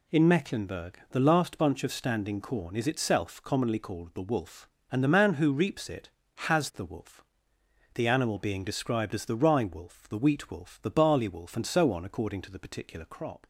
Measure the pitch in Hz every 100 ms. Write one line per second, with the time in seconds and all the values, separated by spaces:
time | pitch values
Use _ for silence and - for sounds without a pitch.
0 | _ 160 165 175 - 120 98 92 87 -
1 | - 131 139 175 175 - 151 131 135 -
2 | 131 113 101 101 - 117 85 107 117 160
3 | - 147 85 - - 139 120 110 - 87
4 | 85 - 95 110 - - - _ _ 127
5 | 139 180 208 143 151 139 190 - - -
6 | - _ _ - - 160 139 - 87 82
7 | - - _ _ _ _ _ _ _ -
8 | 117 127 120 98 107 95 95 - - 117
9 | 104 107 - 113 160 147 101 82 87 -
10 | - 104 147 143 - 85 87 - 110 156
11 | 156 147 107 85 87 117 110 180 156 87
12 | 90 - 107 95 - 95 - - - 85
13 | 78 - 151 -